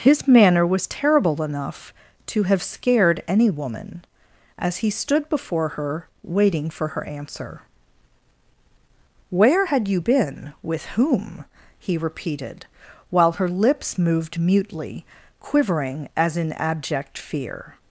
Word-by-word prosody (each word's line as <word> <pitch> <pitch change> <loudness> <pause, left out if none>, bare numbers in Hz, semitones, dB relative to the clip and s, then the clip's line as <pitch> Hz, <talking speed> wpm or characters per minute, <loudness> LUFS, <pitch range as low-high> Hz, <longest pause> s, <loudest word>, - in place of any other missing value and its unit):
His 285 +3 +5
manner 195 -9 +8
was 185 +2 0
terrible 250 - +2
enough 145 -2 -7 0.3
to 215 - -1
have 195 -2 +1
scared 200 -10 +2
any 215 +5 +4
woman, 145 +3 -8 0.5
as 175 0 -2
he 220 - 0
stood 290 +8 -1
before 165 - -2
her, 150 +3 -5 0.2
waiting 180 -5 +1
for 155 - -4
her 155 - -6
answer." 145 -1 -10 1.7
Where 260 - +4
had 270 - 0
you 190 -2 +1
been, 175 - 0
with 160 -1 -5
whom?" 265 +7 0 0.3
he 180 -4 -3
repeated, 160 -2 -7 0.4
while 170 -2 +5
her 185 +1 -2
lips 220 +11 +1
moved 165 -1 0
mutely, 190 +4 -1 0.3
quivering 155 - -1
as 165 +1 +1
in 160 -2 -2
abject 150 -4 -4
fear. 140 -5 -8
175 Hz, 125 wpm, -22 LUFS, 160-215 Hz, 1.7 s, manner